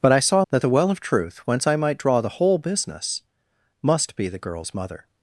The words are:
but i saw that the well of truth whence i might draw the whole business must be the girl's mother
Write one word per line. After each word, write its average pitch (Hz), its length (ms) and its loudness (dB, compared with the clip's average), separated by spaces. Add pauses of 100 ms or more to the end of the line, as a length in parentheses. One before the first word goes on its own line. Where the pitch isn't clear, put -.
but 131 100 6
i 135 80 6
saw 190 300 2
that 131 140 2
the 139 80 0
well 147 200 2
of 196 120 -4
truth 87 440 -2
whence 123 220 0
i 151 80 2
might 151 220 -2
draw 123 240 2
the - 140 -6
whole 185 220 2
business - 640 -6 (640)
must 156 320 0
be 98 140 -2
the 92 100 -10
girl's 82 340 -10
mother 92 360 -10 (140)